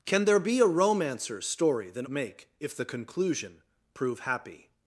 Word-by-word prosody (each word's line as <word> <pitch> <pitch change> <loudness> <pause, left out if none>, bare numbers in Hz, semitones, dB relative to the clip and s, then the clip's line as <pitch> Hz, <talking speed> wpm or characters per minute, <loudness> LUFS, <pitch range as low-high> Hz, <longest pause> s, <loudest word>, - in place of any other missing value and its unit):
Can 195 +1 +3
there 205 -1 +7
be 225 +6 +1
a - - +9
romancer 170 - +2
story 160 - +1
than 125 +8 -8
make 140 0 -6
if 145 - -7
the - - -3
conclusion 120 - -4 0.3
prove 125 -2 -3
happy? - - -5
150 Hz, 160 wpm, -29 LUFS, 125-195 Hz, 0.3 s, a